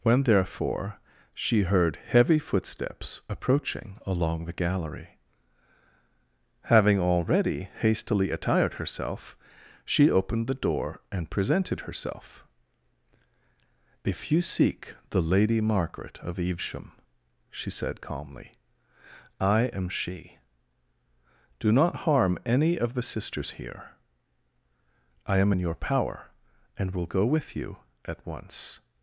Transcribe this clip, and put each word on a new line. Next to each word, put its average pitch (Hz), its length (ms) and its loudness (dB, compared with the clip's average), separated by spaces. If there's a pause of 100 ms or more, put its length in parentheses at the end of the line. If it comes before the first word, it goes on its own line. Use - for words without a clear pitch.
When, 123 200 4
therefore, 92 760 2 (340)
she 107 300 0
heard 87 420 2
heavy 147 340 4
footsteps - 880 -4
approaching - 760 -2
along 82 400 0
the 85 140 -8
gallery 87 580 -4 (1500)
having 104 340 6
already 90 680 0 (120)
hastily 110 500 2
attired 120 460 0
herself - 600 -6 (500)
she 151 260 4
opened 113 360 0
the 131 140 -6
door 76 400 -2 (100)
and 87 200 -4
presented 120 500 0
herself. - 640 -10 (1600)
"If - 260 -2
you 165 100 4
seek - 540 0 (140)
the 95 120 2
Lady 104 380 2
Margaret 107 600 -2
of 90 200 -6
Evesham," - 540 -4 (560)
she - 220 -8
said - 280 -4
calmly, 71 540 -10 (840)
"I 104 240 4 (100)
am 92 160 -4
she. - 480 -8 (1200)
Do 107 120 4
not 147 360 2
harm 104 380 4
any 147 320 2
of 120 160 -2
the 127 100 -4
sisters - 480 -4
here. - 460 -12 (1300)
I 98 140 2
am 98 120 6
in 92 120 2
your 87 160 0
power, 95 500 -2 (500)
and 92 160 -2
will 87 140 -2
go 98 180 2
with 147 300 -2
you 65 220 -6 (280)
at - 220 -8
once. - 540 -10 (220)